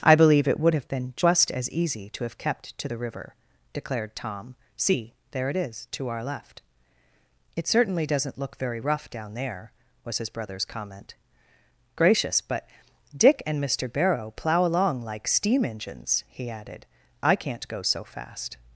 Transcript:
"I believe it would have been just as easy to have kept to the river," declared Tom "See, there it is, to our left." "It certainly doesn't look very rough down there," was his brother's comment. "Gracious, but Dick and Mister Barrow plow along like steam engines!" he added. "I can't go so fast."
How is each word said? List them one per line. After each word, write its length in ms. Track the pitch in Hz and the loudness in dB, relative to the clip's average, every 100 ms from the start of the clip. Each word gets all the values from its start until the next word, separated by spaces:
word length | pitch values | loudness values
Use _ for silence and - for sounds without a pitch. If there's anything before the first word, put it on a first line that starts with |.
"I 120 | - | 8
believe 320 | 156 160 147 135 | 10 10 8 4
it 120 | - | 4
would 140 | 160 | 4
have 140 | 160 - | 2 -2
been 260 | 135 127 | -6 -4
just 360 | - 170 175 - | 2 4 4 0
as 180 | 131 120 | -2 -4
easy 400 | 156 170 110 98 | -2 -2 -4 -10
to 140 | - | -6
have 140 | 117 - | -6 -2
kept 400 | 156 139 - - | -4 -4 -8 -10
to 100 | 135 | -8
the 80 | 117 | -6
river," 380 | 120 107 - _ _ _ _ | -6 -8 -14 _ _ _ _
declared 420 | 147 - 127 107 - | -12 -4 -4 -4 -8
Tom 400 | 117 101 117 127 _ | -8 -8 -10 -16 _
"See, 400 | - - 131 113 _ _ | -6 0 0 -2 _ _
there 180 | 131 131 | -4 -2
it 60 | 175 | -2
is, 300 | 139 110 - | -4 -8 -14
to 160 | - 131 | -8 -6
our 160 | 117 | -4
left." 380 | 123 135 - - _ _ _ _ _ _ _ _ _ | -6 -8 -12 -20 _ _ _ _ _ _ _ _ _
"It 140 | - - | -6 0
certainly 380 | 226 240 180 151 | 2 2 0 0
doesn't 320 | 143 131 - | -2 -2 -6
look 180 | 135 - | -8 -4
very 240 | 127 117 | -6 -4
rough 320 | 131 151 - | -2 -4 -4
down 240 | 113 107 | -10 -8
there," 380 | 110 131 95 107 _ _ _ | -6 -6 -6 -12 _ _ _
was 140 | - - | -8 -6
his 120 | 113 | -6
brother's 340 | 117 107 95 | -6 -8 -8
comment. 520 | - 117 101 98 - - _ _ _ _ _ _ _ - | -8 -8 -10 -12 -16 -20 _ _ _ _ _ _ _ 4
"Gracious, 440 | 165 220 - - | 6 6 2 -4
but 280 | - 127 - - _ _ _ 143 | -2 -6 -6 -20 _ _ _ 6
Dick 260 | 175 202 | 6 8
and 160 | - 147 | -2 -2
Mister 280 | 139 - 123 | -2 -2 -4
Barrow 420 | 139 185 131 110 - | 0 2 0 -4 -4
plow 280 | 160 170 | 0 4
along 380 | 180 170 190 127 | 4 2 2 0
like 240 | 113 107 - | -6 -6 -2
steam 380 | - 208 269 | 0 2 2
engines!" 580 | 151 107 - 65 - - - | 0 -4 -10 -10 -4 -4 -4
he 220 | - 120 | -8 -8
added. 340 | 110 107 101 - _ _ _ | -8 -10 -14 -16 _ _ _
"I 120 | 143 | 2
can't 320 | - - 120 - | 2 0 -8 -8
go 140 | 107 | -6
so 240 | - 95 | -2 -4
fast." 540 | 101 - 117 113 - - - | -6 -12 -12 -12 -12 -14 -20